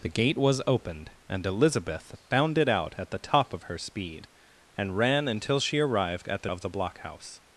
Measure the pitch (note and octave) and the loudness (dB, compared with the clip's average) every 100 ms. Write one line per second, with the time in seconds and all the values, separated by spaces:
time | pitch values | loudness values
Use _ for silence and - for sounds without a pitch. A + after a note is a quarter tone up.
0 | - - A#2+ D3 C3+ C3+ C3+ B2 - D#2+ | -2 2 2 4 4 4 2 0 0 -10
1 | D#2 - - F#2+ F#2+ G2 D#3 B2 E2 D#2+ | -14 -18 -6 -2 -2 4 4 4 -2 -8
2 | - - - B2+ D#3 D#3 C#3 G2+ D#2 - | -10 -20 -2 2 2 2 2 2 0 -6
3 | F#2 F#2+ - D3 C3 F2+ - F2 - G#2 | -6 -8 2 2 2 -6 -8 -10 -8 -8
4 | F2+ D#2 - _ - - _ - G2 F#2+ | -8 -10 -16 _ -20 -20 _ -4 -2 2
5 | A#2+ C#3+ D3 A2 - C#3 - D3 D3 G#2+ | 2 2 0 -4 0 0 0 0 2 2
6 | F2+ F2 - G2 G2+ F#2 F#2+ G2 F#2 - | 0 -2 -4 -4 -4 -4 -4 -4 -4 -6
7 | E2+ D2+ - - _ | -14 -14 -18 -20 _